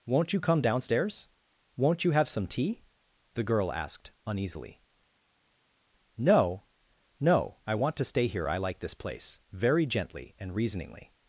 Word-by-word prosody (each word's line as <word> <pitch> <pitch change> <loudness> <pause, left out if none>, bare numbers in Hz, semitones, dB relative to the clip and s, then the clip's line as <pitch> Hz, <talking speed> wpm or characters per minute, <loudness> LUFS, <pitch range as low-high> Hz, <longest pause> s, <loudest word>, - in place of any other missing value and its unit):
'Won't 140 +9 +2
you 200 - +3
come 165 -2 +3
downstairs? 130 - +1 0.5
won't 155 +6 +3
you 175 - +4
have 155 0 +4
some 100 -4 -2
tea?' - - -2 0.5
the 115 - -2
girl 105 -4 +1
asked, - - -7
uneasily. 100 -6 -5 1.4
'No, 90 +2 +4 0.6
no, - - +3
I 110 0 0
want 140 +8 0
to 135 - +1
stay 120 -1 +3
here 90 -8 -4
I 90 - 0
like 95 -1 -4
this - - -5
place,' - - -5
very 125 - +3
gently 125 - -4
and 95 -2 -9
reasoningly. 105 -5 -4
115 Hz, 150 wpm, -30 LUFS, 95-150 Hz, 1.4 s, you